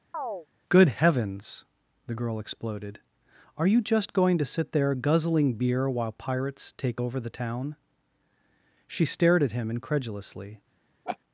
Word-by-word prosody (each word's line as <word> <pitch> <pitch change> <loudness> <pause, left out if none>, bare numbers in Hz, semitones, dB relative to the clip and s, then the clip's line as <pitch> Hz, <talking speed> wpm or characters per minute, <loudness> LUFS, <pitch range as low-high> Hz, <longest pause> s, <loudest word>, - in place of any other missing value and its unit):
"Good 185 -1 +9
heavens!" 120 -8 0 0.4
the 115 - -5
girl 115 -2 -4
exploded. 105 -1 -7 0.6
"Are 160 +4 +2
you 225 +4 +6
just 220 -2 0
going 185 -2 +4
to 150 - 0
sit 160 +4 -3
there 140 -2 +2
guzzling 150 -1 +2
beer 125 +3 0
while 120 -3 -2
pirates 130 +4 -5
take 120 -2 -3
over 125 +2 -3
the 115 -2 -8
town?" 125 +5 -6 1.1
She 165 - 0
stared 170 +2 +4
at 135 -6 +1
him 115 -1 -4
incredulously. 110 -5 -6
130 Hz, 130 wpm, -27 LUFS, 115-155 Hz, 1.1 s, Good